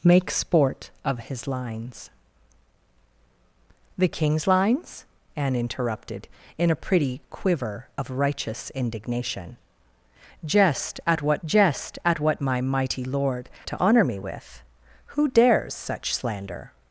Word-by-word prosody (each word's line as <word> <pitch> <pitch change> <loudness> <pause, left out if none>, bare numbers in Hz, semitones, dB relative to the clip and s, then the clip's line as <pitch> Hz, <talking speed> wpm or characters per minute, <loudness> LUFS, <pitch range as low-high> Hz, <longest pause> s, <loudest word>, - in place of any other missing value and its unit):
make 180 +1 +6
sport 145 -6 +2 0.2
of 135 -4 -1
his 120 +1 -8
lines, 125 -2 -6 1.9
the 185 - +3
king's 155 -1 0
lines?" 195 - +2 0.3
Anne 140 -3 0
interrupted, 120 -1 -4 0.3
in 170 0 +3
a - - +2
pretty 145 -5 0
quiver 125 - -2
of 135 - -5
righteous 135 -4 -2
indignation.''/ 120 -5 -4 0.9
jest 170 -3 +3
at 165 -2 +2
what 150 +2 0
jest 175 -3 +3
at 170 -2 +3
what 155 -1 +1
my 130 -2 0
mighty 130 -1 -1
lord 130 -1 -2 0.2
to - - -6
honor 215 +4 +6
me 100 - -3
with? 95 -10 -10 0.5
Who 295 +1 +3
dares 240 -4 +5
such - - -4
slander? 100 -5 -5
135 Hz, 120 wpm, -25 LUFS, 120-170 Hz, 1.9 s, make